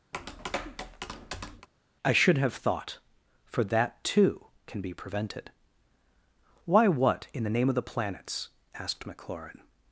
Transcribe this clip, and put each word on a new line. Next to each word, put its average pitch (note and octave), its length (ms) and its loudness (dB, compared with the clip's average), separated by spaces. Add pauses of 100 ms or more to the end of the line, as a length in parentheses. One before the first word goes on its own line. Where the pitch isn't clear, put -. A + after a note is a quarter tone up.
(2000)
"I C#3 120 2
should D#3+ 240 6
have C3 160 2
thought. - 460 -2 (440)
For - 180 -2
that A2 440 0
too F3+ 400 4 (200)
can G2+ 160 -8
be F#2 140 -6
prevented." - 560 -6 (1160)
"Why G#3+ 220 6
what B2+ 460 4
in C3 80 -4
the G#2+ 140 0
name B2+ 140 4
of B2+ 60 2
the A#2+ 140 -2
Planets?" - 600 -6 (260)
asked - 240 -8
McLaurin. E2 600 -12 (300)